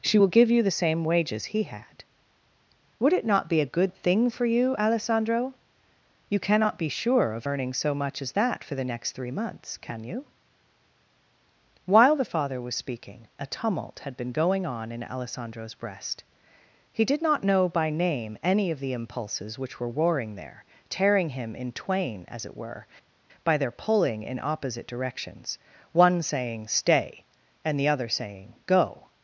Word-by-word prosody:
She 215 - +4
will 200 -2 +8
give 230 +4 +7
you 235 -1 +6
the 195 - +2
same 165 -2 +1
wages 160 -9 +1
he 215 0 -1
had. - - -15 1.0
Would 280 +7 +5
it 365 - +3
not 200 -3 +2
be 165 -3 +3
a 145 - +1
good 180 +6 +1
thing 205 +7 +2
for 240 +1 -1
you, 245 +3 +3
Alessandro? 230 +3 +1 0.7
You 205 - +1
cannot 215 +2 +3
be 160 -3 -2
sure 230 - +2
of 115 +5 -5
earning 135 -2 -2
so 145 +3 0
much 140 0 -3
as 135 - -5
that 230 +4 +1
for 145 - -7
the 135 -1 -3
next 120 -2 -4
three 125 -1 -7
months, 220 - -6
can 110 -1 -10
you?" 240 - -7 1.6
While 235 +10 +8
the 265 - +1
Father 140 - -2
was 125 0 -5
speaking, 120 -2 -8
a 140 - -6
tumult 220 +5 -4
had 135 -3 -9
been 125 -1 -5
going 180 +5 +2
on 115 -6 -5
in 120 0 -7
Alessandro's 115 -3 -8
breast. 110 -5 -7 0.7
He 225 - +2
did 280 +5 +1
not 305 -9 +2
know 190 -2 +4
by 165 -2 +1
name 150 -10 -2
any 190 0 +2
of 155 - -4
the 135 -1 -3
impulses 115 -2 -6
which 130 -3 -7
were 120 0 -3
warring 140 -5 0
there, 95 - -14 0.2
tearing 195 -4 +3
him 120 -4 -7
in 125 0 -6
twain, 130 - -3
as - - -9
it - - -13
were, - - -10 0.6
by 160 -2 +4
their 135 -4 -1
pulling 145 - +1
in 125 +3 -6
opposite 135 -6 -4
directions; 125 +1 -6 0.3
one 180 0 +6
saying 120 -7 -3
"Stay!" 110 - +2 0.4
and 150 -3 -1
the 140 +2 +3
other 130 -6 0
saying 105 0 -4
"Go!" 185 -2 +2
155 Hz, 175 wpm, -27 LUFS, 125-200 Hz, 1.6 s, will